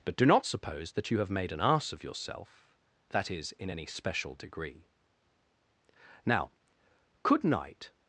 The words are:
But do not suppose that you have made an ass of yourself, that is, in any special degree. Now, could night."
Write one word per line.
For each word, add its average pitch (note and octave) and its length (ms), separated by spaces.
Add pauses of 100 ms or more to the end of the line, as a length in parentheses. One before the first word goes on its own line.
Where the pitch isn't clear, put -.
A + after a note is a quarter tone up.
But E2 120
do B2+ 100
not F#3+ 200
suppose - 480
that - 180
you A2 80
have G2 100
made F#2+ 220
an D#2 80
ass C#3 340
of C#2+ 100
yourself, - 640 (420)
that G2+ 200
is, E2 300
in F#2+ 100
any E2 180
special - 480
degree. D#2+ 520 (1400)
Now, F#2+ 280 (720)
could D4+ 200
night." F#2+ 460 (180)